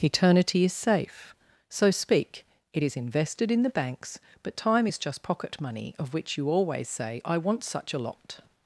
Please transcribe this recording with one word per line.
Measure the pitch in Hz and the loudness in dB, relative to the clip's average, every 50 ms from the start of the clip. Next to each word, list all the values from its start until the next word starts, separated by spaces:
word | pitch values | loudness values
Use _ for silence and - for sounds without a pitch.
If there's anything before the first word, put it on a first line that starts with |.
| - | 2
Eternity | 147 - - 190 180 175 180 175 - - 180 180 | 2 2 6 6 8 8 8 6 4 4 4 4
is | 180 - | 4 0
safe, | - - 233 214 170 - - - - - - - _ _ _ _ _ _ _ | -2 2 2 2 2 2 -4 -10 -20 -20 -20 -20 _ _ _ _ _ _ _
so | - - 208 202 | 0 4 4 4
speak: | 185 - - - 233 151 - _ - - _ _ _ _ _ _ - | 4 2 2 2 2 2 2 _ -12 -20 _ _ _ _ _ _ -4
it | 160 | -2
is | 147 139 - | -2 -2 -2
invested | 135 120 120 110 147 156 - - - 233 208 | -4 -8 -2 -2 -2 -2 -2 -2 -4 0 0
in | 233 233 247 | 2 2 2
the | 262 | 2
banks, | - - 131 127 127 _ - - - - _ _ _ _ - | 0 -2 -4 -4 -8 _ -14 -16 -16 -18 _ _ _ _ -12
but | 190 - | -10 -10
time | - - 220 220 240 233 | -4 0 2 2 2 2
is | 208 - - | 0 -2 -4
just | - 147 139 - - | -6 -6 -6 -8 -4
pocket | - 175 - - - - - | -4 -4 -4 -4 -12 -10 -10
money, | 147 131 113 110 110 120 - | -8 -8 -8 -8 -10 -10 -8
of | - 160 127 143 | -8 -8 -4 -4
which | 160 - - - | -8 -6 -6 -6
you | - 143 143 | -4 -2 0
always | 160 185 196 170 139 127 120 | 0 0 0 0 -2 -6 -6
say | - - - 117 110 117 - - | -8 -8 -8 -8 -8 -8 -8 -4
I | - 170 170 | -2 -2 -2
want | 160 196 220 233 - | 0 -2 -2 -2 -6
such | - - 151 - - - | -8 -8 -8 -8 -6 -6
a | 139 | -6
lot. | 117 113 - _ _ - - - _ _ _ _ _ | -6 -6 -8 _ _ -20 -20 -20 _ _ _ _ _